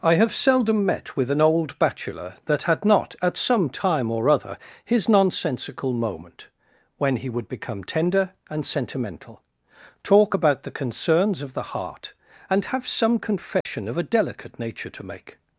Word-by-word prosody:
I 165 0 +6
have 220 +5 +4
seldom 235 -6 +3
met 185 -6 -2
with 130 -1 0
an 145 +2 +1
old 160 -1 +3
bachelor 90 +1 -2
that 150 -1 0
had 170 +4 +1
not, 210 -1 +3
at 180 0 +1
some 215 - +2
time 150 - 0
or 115 +4 0
other, 150 -4 +1 0.3
his 235 -3 +1
nonsensical 175 - +2
moment, 95 -9 -5 0.5
when 135 -3 +1
he 130 +3 -6
would 120 -1 -5
become 105 -5 -7
tender 180 - +1 0.2
and 155 -1 -4
sentimental, 120 - -5 0.6
talk 200 0 +6
about 155 -8 +2
the - - -8
concerns 160 - 0
of 135 -2 -9
the - - -6
heart, - - -7 0.4
and 195 +1 +2
have 260 -1 -3
some 230 0 +2
confession 185 - -3
of 115 - -5
a 175 - +1
delicate 225 - -2
nature 115 -1 -6
to - - -13
make. - - -13
160 Hz, 165 wpm, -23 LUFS, 125-200 Hz, 0.6 s, I